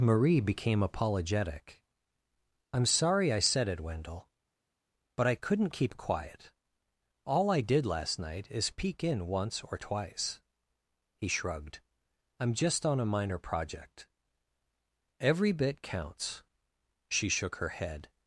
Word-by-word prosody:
Marie 125 +8 +6
became 105 0 +1
apologetic. 100 -4 -2 0.9
"I'm 125 -1 +3
sorry 165 - +5
I 110 - +1
said 95 0 +5
it, 90 -3 -3
Wendell, 80 +2 -10 0.9
but 125 - +2
I 125 - +5
couldn't 205 - 0
keep 130 - -1
quiet. - - -5 0.7
All 190 +4 +3
I 170 - +4
did 135 +5 +3
last 80 -2 -1
night 95 +6 -9
is 110 -4 0
peek 185 -3 -5
in 145 - -1
once 95 +4 -2
or - - -8
twice." 105 -3 -4 0.8
He - - -3
shrugged. 75 -4 -3 0.6
"I'm 120 -2 +1
just 165 +6 +2
on 145 -3 +3
a 120 - +1
minor 100 -3 -1
project." 80 -2 -7 1.1
"Every 175 +10 +4
bit 140 -4 -1
counts." 85 -7 -6 0.7
She - - +2
shook - - 0
her - - -3
head. 75 -1 -8
110 Hz, 130 wpm, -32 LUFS, 90-145 Hz, 1.1 s, Marie